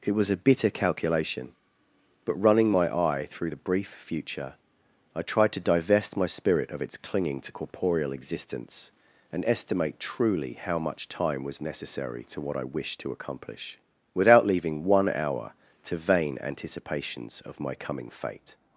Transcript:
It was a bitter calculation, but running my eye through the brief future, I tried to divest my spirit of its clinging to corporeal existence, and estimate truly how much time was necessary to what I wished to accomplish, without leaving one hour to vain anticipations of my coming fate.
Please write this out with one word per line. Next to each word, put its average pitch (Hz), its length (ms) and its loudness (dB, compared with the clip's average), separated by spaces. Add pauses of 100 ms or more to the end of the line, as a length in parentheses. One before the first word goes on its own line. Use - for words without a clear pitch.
It 101 120 0
was 101 160 2
a 95 60 2
bitter 117 340 4
calculation, 80 800 -2 (720)
but 85 80 -2
running 107 380 6
my 90 180 4
eye 80 420 0
through 82 220 -6
the 73 160 -10
brief 95 220 0
future, - 640 -8 (640)
I 85 80 -4
tried 107 300 4
to 101 60 -2
divest 90 560 2
my 92 120 0
spirit 85 420 0
of 71 140 -6
its - 120 -10
clinging 78 440 -2
to - 120 -14
corporeal 80 600 -2
existence, - 800 -8 (400)
and 87 120 -4
estimate 92 540 0
truly 85 560 -2
how 85 240 -4
much 80 300 -4
time 73 340 -2
was 69 180 -8
necessary 65 680 -6
to - 140 -10
what 71 160 -6
I 65 80 -4
wished 69 360 -6
to 67 120 -6
accomplish, - 680 -12 (340)
without 113 320 8
leaving 82 380 0
one 98 260 6
hour 67 440 -2 (300)
to - 120 -4
vain 82 480 2
anticipations - 1000 -8
of - 180 -16
my 67 140 -4
coming 64 360 -8
fate. - 460 -12 (220)